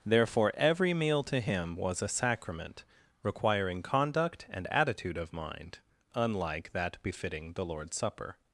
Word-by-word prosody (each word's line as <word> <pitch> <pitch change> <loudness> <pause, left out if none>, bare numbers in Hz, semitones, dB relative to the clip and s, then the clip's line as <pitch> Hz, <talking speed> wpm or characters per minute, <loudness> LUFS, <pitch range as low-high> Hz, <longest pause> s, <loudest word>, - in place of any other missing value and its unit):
Therefore 115 -1 +5
every 170 +4 +5
meal 155 -3 +3
to 135 0 0
him 85 -7 -1
was 90 0 -2
a 105 - 0
sacrament 110 -8 -2 0.4
requiring 95 -4 +1
conduct 145 - +1
and 95 -3 -6
attitude 90 -2 +2
of 85 -1 -6
mind 80 -2 -9 0.3
unlike 90 -9 -1
that - - -2
befitting 80 +2 -6
the 95 +2 -4
Lord's 80 -2 -6
Supper. - - -4
100 Hz, 140 wpm, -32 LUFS, 85-125 Hz, 0.4 s, Therefore